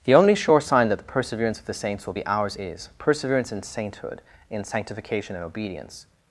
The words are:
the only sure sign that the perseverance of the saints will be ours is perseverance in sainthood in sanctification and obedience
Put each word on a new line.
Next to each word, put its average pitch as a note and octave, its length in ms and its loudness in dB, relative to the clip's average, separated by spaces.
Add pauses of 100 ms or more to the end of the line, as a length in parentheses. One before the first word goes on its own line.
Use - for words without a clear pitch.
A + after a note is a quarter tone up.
the B2+ 100 8
only G3+ 180 10
sure D#3 280 4
sign B2 280 4
that G2+ 80 2
the - 60 -16
perseverance A2+ 560 -4
of - 60 -20
the G#2 100 -6
saints G2+ 320 -6
will F#2 80 -8
be - 120 -6
ours G#2 320 -2
is F2+ 340 -10 (100)
perseverance C3+ 520 0
in G2+ 120 -6
sainthood - 580 -10 (300)
in G#2 120 -6
sanctification G#2 720 -6
and F2 80 -6
obedience E2+ 640 -10 (260)